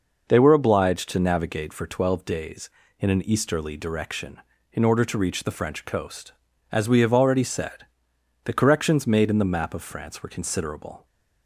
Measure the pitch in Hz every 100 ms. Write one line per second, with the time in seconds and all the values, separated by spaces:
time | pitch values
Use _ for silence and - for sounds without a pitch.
0 | _ _ _ 117 139 156 123 101 92 87
1 | - 98 90 87 82 82 76 - 82 -
2 | 92 92 - 82 80 - - _ _ _
3 | 101 95 95 107 - 82 78 76 82 80
4 | 78 - 71 71 _ _ _ - 113 113
5 | 117 107 92 - - - 80 - - 90
6 | - - - _ _ _ _ 110 107 123
7 | 117 123 131 131 123 - - - - _
8 | _ _ _ _ - - 135 147 - 151
9 | 120 107 107 107 98 85 80 85 - 76
10 | 73 - - - - - 78 76 - -
11 | _ _ _ _